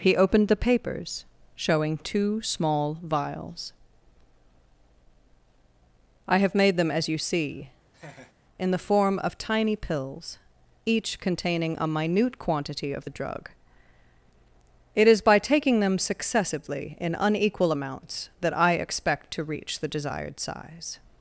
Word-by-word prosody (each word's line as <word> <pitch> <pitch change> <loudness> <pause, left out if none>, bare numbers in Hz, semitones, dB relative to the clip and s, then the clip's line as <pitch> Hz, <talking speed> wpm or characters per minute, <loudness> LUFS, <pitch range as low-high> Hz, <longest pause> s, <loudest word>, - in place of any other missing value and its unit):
He 190 - +5
opened 205 +3 +5
the 215 - +5
papers, 240 +3 -1 0.3
showing 155 -2 0
two 205 +6 -1
small 155 -7 -1
vials. 85 - -5 2.6
"I 185 - +4
have 195 -1 +2
made 195 -1 +5
them 175 -2 +2
as 160 +1 0
you 160 0 -2
see, 150 -3 -3 0.9
in 185 0 -1
the 180 - -2
form 200 -2 +3
of - - -4
tiny 220 -1 0
pills, 155 -4 -7 0.5
each 225 -2 0
containing 170 -3 -1
a 160 - -1
minute 170 +11 0
quantity 145 -3 -3
of - - -8
the - - -11
drug. - - -9 1.4
It 215 +1 +6
is 225 -2 +9
by 210 0 +7
taking 270 -1 +3
them 190 -2 +2
successively 155 - -2
in 170 -1 -2
unequal 205 -4 +2
amounts 140 +2 -6
that 165 -3 0
I 170 +1 +5
expect 150 -3 -2
to 165 - -4
reach 150 -1 -6
the 155 - -4
desired 140 - -6
size." 165 0 -8
170 Hz, 130 wpm, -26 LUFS, 155-205 Hz, 2.6 s, is